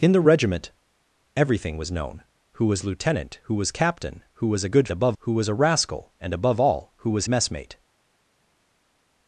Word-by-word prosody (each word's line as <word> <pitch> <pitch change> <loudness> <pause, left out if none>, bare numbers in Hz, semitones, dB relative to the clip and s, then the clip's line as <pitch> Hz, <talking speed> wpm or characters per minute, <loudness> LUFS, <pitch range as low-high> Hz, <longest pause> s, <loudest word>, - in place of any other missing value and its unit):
In 165 +4 +7
the 190 - +7
regiment 150 - +4 0.7
everything 110 - +1
was 80 +3 -7
known: 75 -8 -7 0.3
who 115 - -1
was 100 -3 0
lieutenant, 130 - -3
who 110 - -5
was 100 -3 -1
captain, 170 +1 -2
who 115 - -3
was 105 -2 0
a 100 - -3
good 135 +7 +4
above, 125 -4 +1
who 115 - -3
was 110 -1 0
a - - 0
rascal, 150 +5 +1
and 90 - -8
above 115 +7 +1
all, - - +1
who 115 - -4
was 105 -1 0
messmate. 120 -2 -1
110 Hz, 175 wpm, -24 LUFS, 95-140 Hz, 0.7 s, In